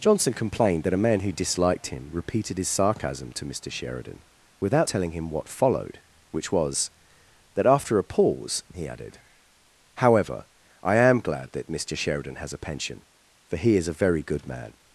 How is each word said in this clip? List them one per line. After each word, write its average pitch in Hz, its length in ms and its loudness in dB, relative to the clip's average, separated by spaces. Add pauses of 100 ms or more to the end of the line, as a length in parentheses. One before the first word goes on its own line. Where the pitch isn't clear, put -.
Johnson 208 320 4
complained 98 520 0
that 92 100 2
a 101 120 2
man 110 120 4
who 98 120 -2
disliked 87 560 0
him 67 240 -10
repeated 92 460 -4
his 92 100 -4
sarcasm 67 680 -2
to - 120 -10
Mister 69 240 -10
Sheridan, 60 540 -10 (360)
without 135 300 2
telling 90 280 -2
him 82 180 -6
what 78 180 -6
followed, 62 520 0 (280)
which - 240 -4
was, 76 380 0 (640)
that 98 100 0
after 127 320 4
a 92 60 4
pause 87 600 0 (120)
he 85 120 -8
added, 55 340 -12 (760)
'However, 98 480 4 (400)
I 101 120 2
am 123 260 6
glad 65 320 -6
that 67 160 -8
Mister 78 260 -6
Sheridan 67 400 -4
has 71 160 -10
a 71 60 -10
pension, 64 460 -10 (440)
for 90 80 -4
he 104 220 4
is 82 100 0
a 85 160 -2
very 85 180 4
good 76 240 -6
man.' 62 300 -12 (180)